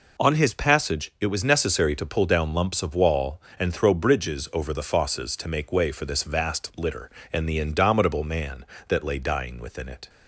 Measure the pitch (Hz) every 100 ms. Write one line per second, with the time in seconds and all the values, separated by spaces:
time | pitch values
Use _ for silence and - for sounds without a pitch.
0 | _ - 135 151 135 - 143 147 - 78
1 | - _ 104 98 127 143 101 - 78 73
2 | - - 92 87 78 80 92 - 87 85
3 | 90 71 67 78 - - 90 - 107 87
4 | 110 135 82 73 - 82 76 69 - 87
5 | 73 - 60 - 85 78 76 92 80 -
6 | 69 76 78 78 80 78 - - 80 69
7 | - - - 82 80 78 76 76 98 110
8 | 95 76 78 80 71 64 52 - - 85
9 | 73 71 65 71 64 60 58 - 62 64
10 | - _